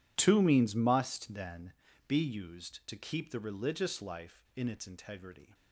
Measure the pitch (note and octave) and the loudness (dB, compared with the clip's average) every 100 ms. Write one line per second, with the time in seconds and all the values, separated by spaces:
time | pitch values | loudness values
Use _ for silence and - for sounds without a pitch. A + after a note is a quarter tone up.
0 | _ - - G#3+ F#3 C3+ A2+ G#2+ A#2 B2+ | _ 2 6 8 8 6 6 2 4 4
1 | C3 - - G2+ F2+ E2+ F2+ _ _ _ | 2 -8 -10 -8 -8 -10 -14 _ _ _
2 | _ C#3+ D#3 G#2+ F2 F2 E2+ - - G#2+ | _ 0 0 -4 -8 -12 -14 -14 -14 -14
3 | - D#3+ D#3+ A#2+ G#2+ G2 B2+ E3 F3+ - | -6 -6 -4 -6 -6 -4 -4 -2 -4 -4
4 | G2 E2+ E2+ - _ - B2 A2 - F2+ | -8 -10 -12 -20 _ -6 -6 -6 -12 -14
5 | - G2+ F#2 D2 D2 _ _ | -14 -14 -14 -18 -20 _ _